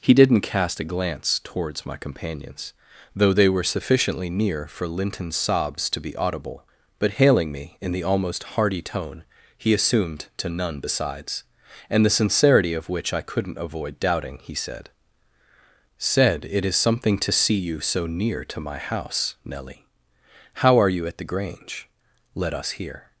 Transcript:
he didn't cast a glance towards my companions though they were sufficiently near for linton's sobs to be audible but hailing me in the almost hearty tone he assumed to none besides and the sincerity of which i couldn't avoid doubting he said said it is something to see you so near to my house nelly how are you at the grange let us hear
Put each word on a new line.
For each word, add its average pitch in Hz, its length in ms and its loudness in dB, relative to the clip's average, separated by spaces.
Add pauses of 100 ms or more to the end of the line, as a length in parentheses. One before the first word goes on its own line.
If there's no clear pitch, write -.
he 123 140 6
didn't 127 260 8
cast 92 380 -2
a 80 100 -6
glance 90 540 -2
towards 80 420 -6
my 71 100 -8
companions 71 760 -10 (420)
though 101 180 6
they 98 140 8
were 95 160 4
sufficiently 92 680 0
near 87 340 0
for 87 220 -8
linton's 87 480 -4
sobs 78 560 -2
to 80 100 -6
be 76 140 -8
audible 73 500 -4 (320)
but 104 220 -2
hailing 107 320 6
me 71 300 -10
in 92 100 -4
the 90 120 -4
almost 92 540 -2
hearty 98 240 0
tone 80 420 -8 (320)
he 110 200 2
assumed 90 500 0 (120)
to 90 120 -6
none 85 300 -4
besides 71 640 -6 (440)
and 107 160 4
the 107 140 4
sincerity 104 560 4
of 80 160 -6
which 87 240 -4
i 82 80 -2
couldn't - 380 -6
avoid 76 400 -6
doubting 76 420 -2
he 76 140 -12
said - 340 -8 (1080)
said 90 460 2
it 98 200 -2
is 95 100 0
something 113 440 2
to - 120 -2
see 101 280 2
you 85 200 -4
so 85 280 -2
near 82 380 -4
to - 140 -10
my 76 200 -8
house - 560 -6 (100)
nelly 67 400 -12 (680)
how 127 260 6
are 98 80 6
you 87 160 0
at 85 140 -8
the 87 60 -8
grange - 640 -8 (460)
let 85 220 -2
us - 160 -6
hear 78 320 -10 (160)